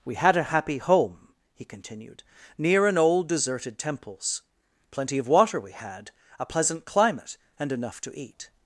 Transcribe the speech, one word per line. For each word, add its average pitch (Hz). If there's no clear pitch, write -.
"We 123
had 175
a 165
happy 156
home," 127
he -
continued, 107
"near 190
an 196
old 165
deserted 131
temples. -
Plenty 135
of 123
water 180
we 98
had, 98
a -
pleasant 160
climate 202
and 143
enough 120
to -
eat. -